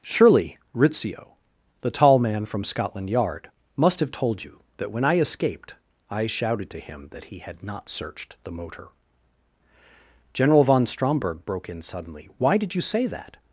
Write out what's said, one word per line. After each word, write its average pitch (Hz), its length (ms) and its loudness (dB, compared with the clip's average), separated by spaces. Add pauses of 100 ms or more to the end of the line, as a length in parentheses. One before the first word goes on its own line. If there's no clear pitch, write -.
"Surely, 135 560 4 (160)
Rizzio, 123 640 0 (460)
the - 100 -2
tall 139 260 6
man 107 280 0
from 101 180 -6
Scotland 98 460 -2
Yard 101 400 -2 (260)
must 170 240 2
have 139 120 -2
told 113 320 -4
you - 200 -18 (160)
that 107 140 -6
when 117 120 -4
I 165 160 2
escaped - 560 -4 (340)
I 110 180 -4
shouted 110 440 -4
to 80 80 -12
him 73 320 -16
that - 140 -16
he 92 140 -16
had 85 240 -16
not 101 260 -10
searched - 560 -6
the 87 60 -12
motor." 85 380 -14 (1400)
General 147 300 4
von 127 240 4
Stromberg 107 580 -2
broke 92 240 -8
in 85 140 -10
suddenly. 80 540 -8
"Why 139 200 2
did 202 180 -4
you 180 60 -2
say 233 260 0
that?" - 320 -12 (140)